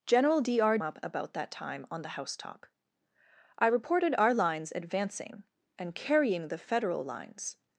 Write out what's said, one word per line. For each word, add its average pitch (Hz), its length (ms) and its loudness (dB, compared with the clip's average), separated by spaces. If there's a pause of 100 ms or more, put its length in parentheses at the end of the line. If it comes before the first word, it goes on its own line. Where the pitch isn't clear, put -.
General 285 360 6
D. 240 180 2
R. 220 220 4
Up 156 200 -6
about 160 320 -6
that 156 180 -6
time 139 380 -10
on 165 120 -8
the 156 80 -10
housetop. - 560 -10 (920)
I 226 100 4
reported 302 500 2
our 233 160 4
lines 160 400 0
advancing 196 720 -6 (340)
and 175 160 -8
carrying 233 540 2
the 160 100 -4
Federal 175 460 -2
lines. - 540 -10 (200)